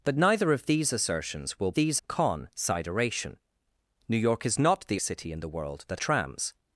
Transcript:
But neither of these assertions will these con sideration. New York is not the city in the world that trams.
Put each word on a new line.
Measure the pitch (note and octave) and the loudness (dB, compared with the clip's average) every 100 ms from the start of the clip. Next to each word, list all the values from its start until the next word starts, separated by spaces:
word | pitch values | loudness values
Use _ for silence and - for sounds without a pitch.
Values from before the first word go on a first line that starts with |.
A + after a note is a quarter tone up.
But | - C#3 | 0 4
neither | F3+ G#3+ F3+ | 4 4 4
of | C#3 | 2
these | - D#3 D3+ | 2 2 2
assertions | A#2 - E2 D2+ D#2 C#2 - | 0 0 0 -2 -8 -8 -2
will | F#2+ | 0
these | F2+ D#3 D3 - | 2 2 0 -4
con | - D3 D#2 B1 | 0 2 0 -6
sideration. | - - F2 E2 F#2+ A#2+ - - - _ _ _ _ _ _ - | -6 -2 -2 -2 -2 -2 -2 -8 -12 _ _ _ _ _ _ -2
New | A2+ | 2
York | A2+ A2+ | 2 2
is | B2 - | 0 2
not | D#3 F#3+ - | 2 2 0
the | F#2+ | -2
city | - E2 E2+ | -2 -6 -6
in | D#2+ | -8
the | E2 | -6
world | D#2+ D2 C#2+ - | -6 -6 -8 -8
that | F#2 | -6
trams. | - C#3+ C#2 A#1 - _ _ | 0 0 -2 -6 -8 _ _